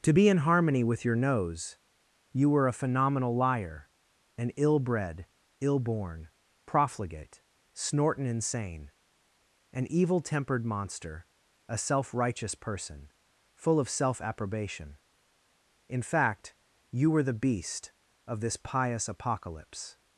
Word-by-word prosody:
To 155 Hz, -, +5 dB
be 195 Hz, +6 st, +9 dB
in 195 Hz, -, +7 dB
harmony 160 Hz, -5 st, +5 dB
with 115 Hz, 0 st, 0 dB
your 115 Hz, -1 st, +2 dB
nose, 95 Hz, -, -1 dB, 0.5 s
you 140 Hz, +2 st, +4 dB
were 140 Hz, -3 st, +5 dB
a -, -, 0 dB
'phenomenal' 130 Hz, 0 st, +1 dB
liar, 105 Hz, -, 0 dB, 0.5 s
an 120 Hz, +1 st, -3 dB
ill 150 Hz, +2 st, +4 dB
bred, 100 Hz, -, -3 dB, 0.3 s
ill 140 Hz, 0 st, +2 dB
born, 95 Hz, -9 st, -5 dB, 0.4 s
profligate, 105 Hz, -, -1 dB, 0.3 s
snortin 145 Hz, -1 st, +1 dB
insane, 110 Hz, -, -4 dB, 0.8 s
an 130 Hz, 0 st, -3 dB
evil 180 Hz, +2 st, +3 dB
tempered 140 Hz, -5 st, -2 dB
monster, 90 Hz, -6 st, -6 dB, 0.4 s
a 115 Hz, -, -4 dB
self 135 Hz, 0 st, 0 dB
righteous 120 Hz, -3 st, -1 dB
person, 75 Hz, -8 st, -9 dB, 0.4 s
full 160 Hz, -2 st, +3 dB
of 125 Hz, -, -2 dB
self 130 Hz, -5 st, 0 dB
approbation 105 Hz, -8 st, -6 dB, 0.9 s
in 125 Hz, -1 st, -3 dB
fact -, -, +1 dB, 0.4 s
you 145 Hz, +7 st, +3 dB
were 155 Hz, -2 st, +4 dB
the 125 Hz, -5 st, -2 dB
Beast 120 Hz, -11 st, -2 dB, 0.3 s
of 120 Hz, -2 st, -6 dB
this 115 Hz, +1 st, -2 dB
pious 125 Hz, -5 st, -1 dB
Apocalypse. 80 Hz, -3 st, -7 dB
120 Hz, 125 wpm, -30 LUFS, 100-140 Hz, 0.9 s, be